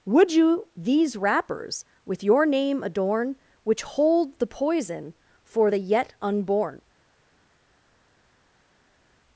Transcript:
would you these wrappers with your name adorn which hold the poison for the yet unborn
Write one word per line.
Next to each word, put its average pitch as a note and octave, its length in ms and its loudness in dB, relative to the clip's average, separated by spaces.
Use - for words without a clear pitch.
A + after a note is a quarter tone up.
would E4 280 4
you D#4+ 420 2
these B3+ 400 0
wrappers - 720 -4
with F#3+ 180 -6
your B3 240 4
name C#4 340 0
adorn G#3 540 -2
which A3 200 0
hold D#4 560 0
the A#3 80 0
poison F3 680 -6
for A3 260 2
the G3+ 120 2
yet G#3 420 -2
unborn G3+ 640 -2